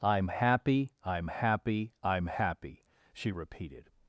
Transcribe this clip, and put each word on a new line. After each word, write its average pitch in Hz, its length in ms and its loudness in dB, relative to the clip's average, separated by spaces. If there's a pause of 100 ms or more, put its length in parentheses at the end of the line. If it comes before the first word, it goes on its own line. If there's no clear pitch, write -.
"I'm 101 260 4
happy, 135 600 2 (140)
I'm 87 240 -2
happy, 110 720 0
I'm 92 240 0
happy," - 580 -4 (300)
she - 180 -4
repeated. - 600 -10 (200)